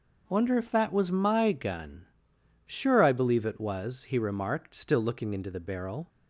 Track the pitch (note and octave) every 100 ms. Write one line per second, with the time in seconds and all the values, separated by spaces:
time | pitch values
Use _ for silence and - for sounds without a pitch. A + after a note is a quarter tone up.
0 | _ _ _ G3 A#3+ B3 A#3 A3 A3 F#3+
1 | F3+ F#3 G3+ A3 A3 D3 G2+ E2+ D#2 D2+
2 | - _ _ _ _ _ _ - C4+ B3
3 | D#3 B2+ B2 A#2+ G#2+ - G#2+ F#2+ G#2 B2+
4 | - B2+ G#2+ G2+ G2 D3+ - - - C3
5 | A2 A#2 A2 G2 F#2+ F2+ E2+ F#2+ F#2 A2+
6 | E3+ _